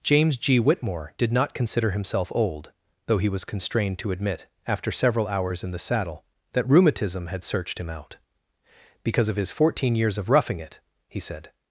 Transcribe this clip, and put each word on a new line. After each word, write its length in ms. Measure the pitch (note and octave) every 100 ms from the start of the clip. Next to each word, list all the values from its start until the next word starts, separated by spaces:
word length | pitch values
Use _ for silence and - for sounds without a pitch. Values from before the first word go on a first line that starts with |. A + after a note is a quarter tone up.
James 340 | - D3 D#3+ C3
G. 220 | - B2
Whitmore 540 | A#2 F3 G#2+ F2 D2+ -
did 140 | A#2
not 220 | B2 C#3
consider 380 | - A#2+ - A2
himself 400 | G2 G2 G#2 F2+
old, 380 | - G#2 D2+ - _ _ _
though 140 | - G#2
he 100 | G2+
was 160 | F#2+
constrained 540 | - G2+ - A#2 G2+ F#2
to 120 | G#2
admit, 360 | F#2 G2+ F2 - _
after 260 | - G#2 -
several 360 | - B2+ A2+ G2+
hours 360 | G2 F#2 F2+
in 80 | F#2
the 80 | F2+
saddle, 440 | - A#2 F2 D#2+ _ _ _
that 140 | B2+ A#2+
rheumatism 600 | D3+ F3+ - G2 F#2 F2
had 160 | F#2
searched 360 | - G2 F2+ -
him 100 | E2+
out 280 | D#2+ - - _ _ _ _ _ _ - _
because 260 | - G#2+ G#2+
of 60 |
his 160 | G2+ F#2+
fourteen 440 | - D#3 - B2+
years 220 | A2+ A2+ G2+
of 120 | F#2+
roughing 300 | C#3+ - F2
it, 200 | D#2 - _ _ _
he 120 | G2+
said. 300 | - D#2 D#2 _ _